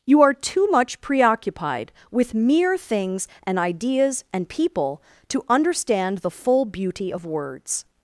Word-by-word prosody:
You 290 +3 +7
are 285 -1 +8
too 375 +8 0
much 245 -5 +2
preoccupied 235 -5 +1 0.2
with 245 -1 0
mere 320 +12 +3
things 195 - -3 0.2
and 185 -2 -1
ideas 255 +10 0
and 180 -2 -3
people 150 - -2 0.3
to 270 - -2
understand 240 - +2
the 180 0 -4
full 255 +7 +2
beauty 190 -1 -5
of 180 -2 -8
words. 145 -5 -5
230 Hz, 140 wpm, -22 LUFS, 185-275 Hz, 0.3 s, are